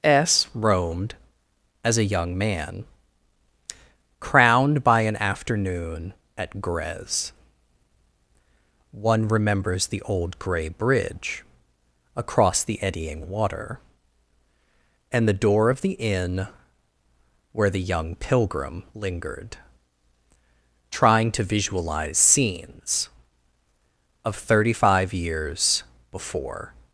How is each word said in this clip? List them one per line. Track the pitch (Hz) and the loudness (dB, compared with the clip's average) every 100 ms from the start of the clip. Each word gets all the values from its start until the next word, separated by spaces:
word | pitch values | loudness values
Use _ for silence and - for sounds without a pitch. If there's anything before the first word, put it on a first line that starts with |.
S. | 151 143 160 - - | 6 6 6 2 0
roamed | 117 107 92 85 87 104 - _ _ _ _ _ _ | 0 2 2 0 -4 -6 -8 _ _ _ _ _ _
as | 117 117 | -2 0
a | |
young | 101 95 85 | 0 0 -2
man, | 92 107 87 76 92 123 _ _ _ _ _ _ _ - - _ _ _ _ | -2 -2 -4 -6 -10 -16 _ _ _ _ _ _ _ -18 -18 _ _ _ _
crowned | - 139 120 120 139 147 | 2 6 6 6 4 2
by | 123 113 | 4 4
an | 110 107 | 2 0
afternoon | 104 98 - 110 95 87 82 80 87 - _ - | -2 -4 -4 -2 -2 -4 -6 -8 -10 -14 _ -12
at | 90 101 | -10 -6
Grez. | 95 85 78 85 - - - _ _ _ _ _ _ _ _ _ _ _ _ _ _ _ _ | -4 -4 -4 -8 -6 -6 -6 _ _ _ _ _ _ _ _ _ _ _ _ _ _ _ _
One | - 110 110 110 | -4 2 2 2
remembers | 110 107 98 95 92 - | 2 2 0 0 -2 -2
the | 98 | -4
old | - 98 85 - | -2 -2 -2 -6
gray | 95 85 78 | -4 -2 -4
bridge | - 117 131 85 87 - - - _ _ _ _ _ _ | -4 0 2 0 -6 -10 -10 -14 _ _ _ _ _ _
across | - - - 98 - | -8 -2 4 4 2
the | - 101 | -2 -2
eddying | 98 82 80 76 78 | -4 -4 -8 -8 -8
water, | 101 104 - - - _ _ _ _ _ _ _ _ _ _ _ _ _ | -2 -2 -4 -10 -12 _ _ _ _ _ _ _ _ _ _ _ _ _
and | 123 110 | 0 2
the | |
door | 98 107 104 113 | 2 4 4 4
of | 139 | 2
the | 196 | -2
inn | - 110 95 90 92 95 - _ _ _ _ _ _ _ _ _ | -2 -2 0 -2 -4 -6 -12 _ _ _ _ _ _ _ _ _
where | 110 101 | 0 0
the | 92 | 0
young | 92 85 82 85 | -2 -2 -4 -8
pilgrim | - 127 104 76 67 87 - | 0 2 2 -2 -6 -10 -14
lingered, | 110 101 87 - - 110 - - _ _ _ _ _ _ _ _ _ _ _ _ | -10 -8 -6 -8 -12 -14 -18 -20 _ _ _ _ _ _ _ _ _ _ _ _
trying | - 117 110 113 | 2 4 6 2
to | - | -2
visualize | 95 107 98 92 80 78 78 - | 0 0 0 -4 -4 -4 -2 2
scenes | - 147 120 87 - - - - - - _ _ _ _ _ _ _ _ _ _ | 4 4 2 -4 -14 -16 -6 -6 -6 -14 _ _ _ _ _ _ _ _ _ _
of | 113 - | -8 -8
thirty | - 107 113 | 2 4 4
five | 113 107 95 95 | 4 4 4 0
years | 92 85 80 76 - - - - _ _ | -4 -4 -4 -6 -2 -2 -2 -4 _ _
before. | 92 - - 64 - - - _ | -12 -8 -8 -6 -10 -14 -18 _